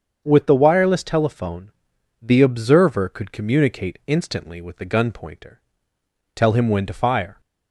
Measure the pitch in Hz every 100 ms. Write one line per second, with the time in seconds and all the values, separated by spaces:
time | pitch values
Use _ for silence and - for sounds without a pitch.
0 | _ _ 151 147 - 135 151 180 185 180
1 | - 160 151 - 87 87 101 _ _ _
2 | _ _ 117 123 135 120 110 156 185 98
3 | 95 - 104 - 107 139 139 - 92 -
4 | - 156 - 92 78 85 87 - 92 110
5 | 117 - 78 - - _ _ _ _ _
6 | _ _ _ - 113 113 117 101 95 87
7 | 123 123 92 - _ _ _